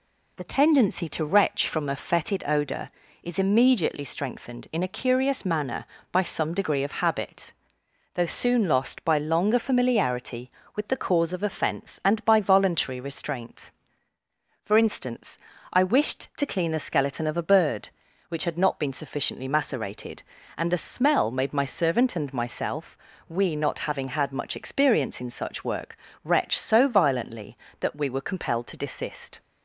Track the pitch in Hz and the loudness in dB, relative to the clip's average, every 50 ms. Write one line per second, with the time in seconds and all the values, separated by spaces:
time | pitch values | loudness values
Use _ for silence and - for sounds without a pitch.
0 | _ _ _ _ _ _ _ - 180 - - - 285 320 311 285 226 170 - - | _ _ _ _ _ _ _ -12 -12 -4 2 4 4 6 6 6 4 4 2 -2
1 | 175 156 - - 156 147 175 208 175 - _ - - - - 160 147 139 139 - | -4 -4 -2 -4 -2 2 4 4 4 4 _ -4 -6 -2 -2 -2 -2 -2 -4 -4
2 | - - 180 170 - - 202 170 - - 151 147 147 - - - - - _ _ | -2 0 0 0 0 0 -4 -4 0 0 2 2 2 0 -4 -8 -8 -12 _ _
3 | _ - - _ _ 165 160 - 190 196 202 226 247 262 254 196 170 143 - - | _ -20 -20 _ _ -6 -2 0 2 4 6 6 6 6 6 4 2 -2 -2 -4
4 | 143 - - - 147 127 - - - - 120 120 113 - - 165 185 185 - - | -6 -6 -4 -4 -4 -4 -6 -10 -12 -12 -12 -12 -10 -6 -4 -4 -4 -4 -6 -2
5 | - 254 254 254 262 269 269 - - 185 165 156 143 131 110 82 117 _ - - | 0 2 2 2 2 0 0 0 0 0 0 0 0 -2 -4 -6 -8 _ -20 -20
6 | - _ - 185 180 - - - 156 160 175 196 190 160 147 139 135 143 - - | -20 _ 0 0 0 2 0 0 -2 0 0 -2 0 0 0 0 0 -4 -4 0
7 | 175 170 143 - 107 - - - - - _ _ _ _ _ _ _ _ _ _ | 0 0 0 0 -6 -6 -8 -12 -12 -12 _ _ _ _ _ _ _ _ _ _
8 | _ _ _ - 175 160 - - - 247 247 247 208 170 143 131 135 - - - | _ _ _ -2 -2 0 0 0 2 2 4 4 4 4 2 2 2 -2 -10 -4
9 | _ 170 156 147 147 156 165 165 185 208 220 240 - - 254 247 247 254 247 214 | _ 0 0 0 2 0 0 2 2 2 2 0 0 2 2 2 2 2 2 2
10 | 151 127 123 123 _ - - 120 123 - _ - _ - _ - - - 269 - | 2 0 -2 -2 _ -6 -8 -8 -10 -12 _ -20 _ -10 _ -8 -4 -4 -4 -4
11 | - - 185 165 170 160 180 175 190 202 - - 143 110 101 98 - - - - | 0 2 2 2 2 0 -2 -4 -4 -4 -2 0 -2 -2 -2 -4 -6 -6 -8 0
12 | - 190 220 208 _ - 220 220 202 - 190 196 196 185 170 - - - 127 127 | 2 0 0 2 _ 4 4 4 6 6 4 6 6 2 0 0 -2 -4 -6 -6
13 | 123 139 - - - - 139 123 117 113 - - - - _ _ _ _ _ _ | -6 -6 -8 -6 -4 -4 -4 -4 -6 -10 -12 -16 -18 -18 _ _ _ _ _ _
14 | _ _ _ _ _ _ _ _ _ _ _ _ _ - 208 220 226 214 - - | _ _ _ _ _ _ _ _ _ _ _ _ _ 2 4 4 4 4 0 -2
15 | - 123 117 - - - - _ - - - - - - - 185 185 175 202 277 | -6 -6 -8 -8 -12 -18 -18 _ -20 -20 -20 -20 -20 0 2 2 2 4 4 2
16 | 294 - - _ - - _ - 294 - - 190 170 165 160 156 - - - 147 | 4 2 -2 _ -6 -10 _ -4 -4 -2 0 -2 0 0 0 0 -2 0 2 2
17 | 135 139 - - 156 156 156 170 160 - 196 190 170 143 117 107 - - _ _ | 2 2 -2 -2 -2 -2 -2 -2 2 4 4 4 6 2 0 -2 -6 -12 _ _
18 | _ _ _ _ _ _ 170 160 - 175 147 165 185 190 - _ 156 139 135 - | _ _ _ _ _ _ -6 -2 -2 -2 0 2 2 2 2 _ -4 -4 -2 -4
19 | 147 - - 147 - - 113 - 131 131 143 156 - - 143 120 110 98 104 - | -8 -6 -4 -4 -2 -2 -4 -6 -4 0 0 0 0 0 -4 -4 -4 -6 -6 -8
20 | - 87 78 - - _ - - - - - - 165 175 175 170 - - - - | -10 -10 -12 -12 -16 _ -20 -20 -20 -18 -6 -4 -2 0 0 0 -2 -4 -2 0
21 | 247 294 302 240 117 110 123 131 135 139 - 143 139 135 - - 170 160 170 220 | 2 2 4 2 2 0 0 -2 -4 -2 -2 -2 -2 -2 -2 0 0 0 2 2
22 | 262 247 - 175 147 135 - 123 117 120 - - 127 107 117 151 - - - _ | 2 2 0 -2 -4 -2 -2 -4 -4 -4 -4 -6 -4 -4 -4 -6 -8 -12 -20 _
23 | - - - - _ _ 165 180 202 175 156 151 151 143 - - - - 147 139 | -20 -20 -20 -20 _ _ -2 0 0 0 0 0 0 0 -2 -2 -4 -4 -2 -2
24 | 135 131 127 151 143 - 135 135 - - - 117 - - - - 285 277 220 160 | -4 -4 -2 -2 -2 -2 -2 -6 -6 -6 -8 -8 -8 -4 0 2 2 4 4 2
25 | 135 110 - - 123 120 - - 117 - - - - 123 107 - - _ - _ | 0 -2 -4 -6 -6 -6 -4 -4 -6 -6 -6 -6 -4 -2 -4 -4 -4 _ -18 _
26 | - - - _ _ 151 175 143 - - - - - - 220 226 269 269 226 208 | -20 -20 -20 _ _ 0 0 0 2 0 -2 -2 0 4 4 4 4 6 4 4
27 | 165 143 131 127 - - 113 113 107 113 117 _ - - - _ - - - 147 | 4 4 2 0 -4 -6 -10 -12 -12 -12 -16 _ -20 -20 -8 _ -4 -4 -2 -2
28 | 147 135 120 135 - - 190 180 - - 123 117 123 - - 131 - 135 - - | -4 -2 -2 -4 -4 -4 -6 -4 -2 -2 -2 -2 -2 -6 -6 -6 -4 -2 -2 -2
29 | 139 101 - - - - - - _ _ _ _ | -4 -4 -6 -8 -10 -10 -10 -12 _ _ _ _